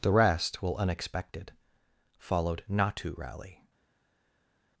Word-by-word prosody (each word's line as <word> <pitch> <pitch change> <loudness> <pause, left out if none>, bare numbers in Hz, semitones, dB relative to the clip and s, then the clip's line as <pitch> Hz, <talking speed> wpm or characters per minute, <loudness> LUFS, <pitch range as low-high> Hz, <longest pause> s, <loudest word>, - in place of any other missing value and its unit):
The 100 - +3
rest, 100 -6 +5
will 90 +1 -2
unexpected, 90 -1 -4 0.7
followed 85 -1 -1
natu 100 0 0
rally. 95 0 -12
90 Hz, 90 wpm, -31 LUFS, 85-100 Hz, 0.7 s, rest